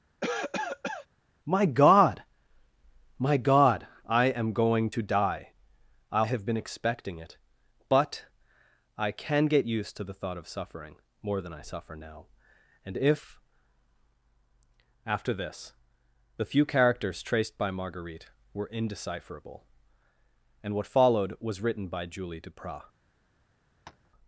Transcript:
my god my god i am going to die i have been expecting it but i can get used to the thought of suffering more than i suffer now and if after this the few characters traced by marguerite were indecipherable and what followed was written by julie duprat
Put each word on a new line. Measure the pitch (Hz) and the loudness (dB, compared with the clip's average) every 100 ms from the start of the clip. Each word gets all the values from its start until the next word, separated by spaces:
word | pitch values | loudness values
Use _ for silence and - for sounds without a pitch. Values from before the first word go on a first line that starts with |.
| _ _ 480 427 - 906 784 554 - 762 - _ _ _ | _ _ -6 -4 -4 -6 -6 -8 -8 -10 -14 _ _ _
my | - 190 196 | -2 2 2
god | 120 147 196 160 101 - _ _ - _ _ - - _ - | 6 8 10 6 2 -12 _ _ -20 _ _ -20 -20 _ -2
my | 135 143 | 2 2
god | 117 139 139 101 - - - | 6 6 6 4 -8 -20 0
i | 117 127 | 2 2
am | 120 110 | 0 -2
going | 104 113 113 113 | 2 2 2 0
to | 117 | -2
die | 101 101 101 82 - _ _ _ _ _ _ | 0 0 0 -2 -10 _ _ _ _ _ _
i | 107 110 | -2 0
have | 123 | -2
been | 98 113 | -2 -4
expecting | - - 113 123 98 82 | -4 -4 -4 -4 -10 -10
it | 82 - _ _ _ _ _ | -14 -20 _ _ _ _ _
but | 131 147 - - _ _ _ _ _ _ - | 2 2 -8 -18 _ _ _ _ _ _ -4
i | 107 | -4
can | - - 147 151 | -4 -2 2 4
get | 147 | 2
used | 117 113 101 - | 2 -4 -4 -10
to | |
the | 95 | -10
thought | 92 95 87 | -8 -8 -8
of | 85 | -10
suffering | - 90 82 76 - _ _ | -10 -10 -12 -16 -20 _ _
more | 104 98 | -4 -4
than | 85 | -4
i | 98 | -12
suffer | - 85 - 78 | -10 -12 -12 -14
now | 78 76 - _ _ _ _ _ | -14 -18 -20 _ _ _ _ _
and | 95 95 | -10 0
if | 135 151 - - _ _ _ _ _ _ _ _ _ _ _ _ _ _ _ _ 113 | 2 2 -4 -20 _ _ _ _ _ _ _ _ _ _ _ _ _ _ _ _ -6
after | 107 - | -4 -2
this | 101 85 - - _ _ _ _ _ _ - | -4 -6 -10 -20 _ _ _ _ _ _ -8
the | |
few | 113 139 147 | 0 2 2
characters | 139 123 120 98 87 | 4 4 2 -4 -6
traced | - 117 110 - | -2 -2 -2 -4
by | 101 | -4
marguerite | 95 92 90 85 80 - _ _ | -4 -6 -8 -12 -14 -18 _ _
were | 101 101 | -10 -8
indecipherable | 113 113 104 - 87 - 76 - 69 _ _ _ _ _ _ _ _ _ _ | -6 -6 -6 -8 -8 -10 -16 -14 -20 _ _ _ _ _ _ _ _ _ _
and | 104 | -4
what | 104 101 | -4 0
followed | 135 127 113 95 - | 4 4 4 -2 -4
was | 113 92 | -6 -2
written | 117 113 92 | -2 -2 -6
by | 87 | -6
julie | 87 95 90 82 | -8 -8 -10 -10
duprat | 90 - 90 76 - _ _ _ _ _ _ _ _ _ - _ _ _ | -14 -14 -12 -12 -16 _ _ _ _ _ _ _ _ _ -20 _ _ _